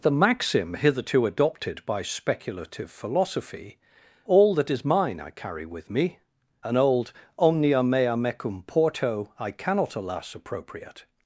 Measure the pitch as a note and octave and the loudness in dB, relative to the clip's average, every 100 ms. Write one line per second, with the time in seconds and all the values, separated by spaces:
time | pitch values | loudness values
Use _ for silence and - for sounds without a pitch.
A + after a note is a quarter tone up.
0 | D#3 C#3+ G3+ B3 - B2 E2+ F2 D3 C3 | 2 4 2 2 0 0 -2 2 2 2
1 | - C3+ A2 F#2+ C#3+ - - - - G#2 | 0 0 0 2 0 0 -10 -8 -6 -6
2 | F#2 - - B2 - F2+ D#2+ - F#2 - | -6 -6 -4 -4 -6 -10 -12 -12 -14 -10
3 | G#2+ D3+ F#3+ - - - G2+ - _ _ | -4 0 0 -4 -8 -14 -16 -20 _ _
4 | _ _ - F#3+ G#3 E3 C#3+ C3 C#3 F3+ | _ _ 4 6 6 4 0 -2 2 2
5 | E3 E2+ D2 - - D#2+ D#2+ E2+ - G#2+ | 0 -4 -12 -10 -10 -8 -10 -12 -4 -2
6 | F3 - _ _ _ _ A2+ B2 C3+ B2 | -2 -4 _ _ _ _ -2 2 4 2
7 | A#2+ - - - E3 E3 D3 C3+ B2+ C3 | -2 -12 -20 2 2 4 4 4 4 2
8 | B2 A#2 A#2+ - A2+ F#2+ - D#3+ D#3+ - | 2 0 -2 -4 -8 -8 -2 2 2 0
9 | B2+ G#2+ G2+ - G#2+ - - G3 D#3 A2 | -2 -2 -8 -8 -10 -6 -2 0 -2 -4
10 | F#2 F2 - - - F#2+ - - - - | -6 -8 -10 -16 -8 -10 -8 -14 -14 -20
11 | _ _ | _ _